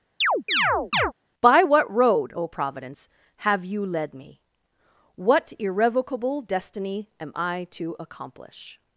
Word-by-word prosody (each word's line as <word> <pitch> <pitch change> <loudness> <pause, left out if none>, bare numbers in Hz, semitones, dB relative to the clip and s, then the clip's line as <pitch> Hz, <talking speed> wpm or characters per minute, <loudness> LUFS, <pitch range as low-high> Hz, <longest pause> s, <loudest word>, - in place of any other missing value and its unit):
By 290 +9 +9
what 300 -4 +4
road, 235 +1 +3
O 170 0 -4
Providence! 140 -3 -7 0.3
have 205 -3 0
you 200 +2 -5
led 160 -5 -5
me? 130 - -20 0.7
What 240 - +2
irrevocable 250 +7 -1
destiny 195 0 -5
am 155 -3 -12
I 175 +1 -4
to 165 -1 -8
accomplish? 165 -1 -16
195 Hz, 105 wpm, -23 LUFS, 165-240 Hz, 0.7 s, By